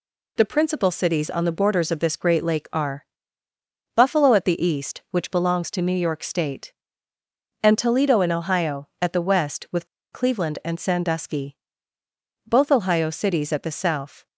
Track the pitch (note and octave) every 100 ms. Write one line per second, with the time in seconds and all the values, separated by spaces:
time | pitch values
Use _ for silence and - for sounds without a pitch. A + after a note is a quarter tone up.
0 | _ _ _ - G#3+ D4 D#4 D4 F#3 -
1 | F3 D#3+ D#3 E3+ E3+ E3 G3+ F#3 E3 D#3
2 | E3 - F3 E3+ E3 D#3 - D#3+ D3 C#3
3 | _ _ _ _ _ _ _ _ _ -
4 | C4 D#4 C#4 G#3+ - E3 F3+ C#3+ - -
5 | _ F3+ - F3+ F3+ F3+ E3+ - F3+ F3+
6 | E3+ D#3 - - D3+ C3+ - _ _ _
7 | _ _ _ _ _ _ G#3+ G#3+ A#3+ B3
8 | C#4+ A3 F3 E3+ E3+ F#3 D#3+ C#3+ C#3+ _
9 | F3 F3+ E3+ F#3+ D3 - - F3 - _
10 | _ - B3+ G#3+ D#3+ D3+ E3+ E3 - F3+
11 | E3+ D#3+ - D3 C#3 _ _ _ _ _
12 | _ _ _ _ - A#3+ C#4+ C4 F#3 E3+
13 | D#3+ - G3+ E3+ A#3 D3 D#3+ - F3+ D3+
14 | C#3 - _